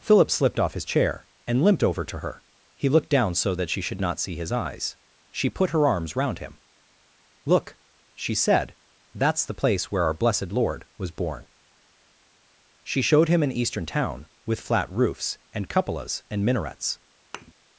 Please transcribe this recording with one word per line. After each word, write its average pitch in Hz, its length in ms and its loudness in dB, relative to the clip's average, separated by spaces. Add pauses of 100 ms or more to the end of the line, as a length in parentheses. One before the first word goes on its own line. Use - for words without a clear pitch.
Philip 202 300 6
slipped - 280 0
off 90 140 0
his 92 100 -6
chair - 440 0 (180)
and 120 180 2
limped 190 200 4
over 87 200 0
to 80 160 -8
her. - 240 -8 (320)
He 139 140 -2
looked 147 200 2
down 107 260 2
so 101 180 0
that 87 160 -2
she - 120 -4
should 95 200 -6
not 87 180 -2
see 90 160 -6
his 82 160 -6
eyes. 92 460 -6 (320)
She - 200 -2
put 185 200 0
her 151 180 2
arms 87 280 0
round 127 240 -2
him. - 200 -14 (880)
"Look," - 320 0 (380)
she - 200 -6
said, 101 400 0 (380)
"that's 135 320 -2
the - 80 -8
place 107 380 0
where 92 120 2
our 80 120 2
blessed 104 360 -2
Lord 92 340 -2 (120)
was 92 140 -6
born." 76 360 -6 (1400)
She - 200 -2
showed 151 260 6
him 165 140 4
an 139 80 0
Eastern 117 340 -2
town 76 400 -4 (200)
with 113 140 -2
flat 104 320 0
roofs 101 460 0 (160)
and 104 160 -4
cupolas 76 600 -2
and 101 140 -2
minarets. 104 560 -2 (800)